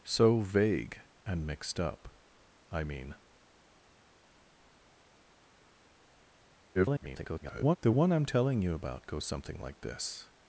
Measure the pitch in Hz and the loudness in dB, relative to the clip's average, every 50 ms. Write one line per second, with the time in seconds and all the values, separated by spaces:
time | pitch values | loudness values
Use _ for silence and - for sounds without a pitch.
0 | _ - - - 117 113 117 113 104 95 98 101 104 110 95 65 57 - - - | _ -4 4 6 6 8 8 4 0 2 4 4 4 4 2 0 -2 -6 -12 -16
1 | - - _ _ _ - 92 82 78 78 71 - - - - 92 87 76 - - | -18 -20 _ _ _ -4 -4 -4 -2 -4 -6 -6 -8 -8 -4 -2 -4 -4 -4 -8
2 | - - - - _ _ _ _ _ _ _ _ _ _ 85 82 78 76 71 67 | -16 -20 -20 -20 _ _ _ _ _ _ _ _ _ _ -6 -6 -4 -4 -8 -10
3 | 65 69 - - _ _ _ _ _ _ _ _ _ _ _ _ _ _ _ _ | -10 -12 -14 -16 _ _ _ _ _ _ _ _ _ _ _ _ _ _ _ _
4 | _ _ _ _ _ _ _ _ _ _ _ _ - - _ _ _ _ _ _ | _ _ _ _ _ _ _ _ _ _ _ _ -20 -20 _ _ _ _ _ _
5 | _ _ _ _ _ _ _ _ _ _ _ _ - _ _ _ _ - _ _ | _ _ _ _ _ _ _ _ _ _ _ _ -20 _ _ _ _ -20 _ _
6 | _ _ _ _ - _ _ _ - _ - _ - - _ 92 92 120 143 - | _ _ _ _ -20 _ _ _ -20 _ -20 _ -20 -4 _ 2 2 2 2 -2
7 | - 139 131 - - - 80 78 - 71 - - 123 143 175 - - 117 113 131 | -4 -8 -10 -10 -8 -8 -8 -8 -8 -10 -6 0 0 0 0 4 4 4 6 6
8 | 165 185 175 156 147 - - 127 123 139 135 113 92 90 82 76 - 69 64 65 | 4 4 4 2 0 2 2 2 2 2 2 2 0 0 0 -2 -4 -6 -8 -8
9 | - - - 78 - - - 71 - - - - - 65 - - - - - - | -8 -8 -8 -6 -6 -6 -6 -8 -8 -10 -12 -10 -10 -12 -12 -10 -10 -10 -8 -8
10 | - - - - - - _ _ _ | -10 -10 -10 -12 -16 -20 _ _ _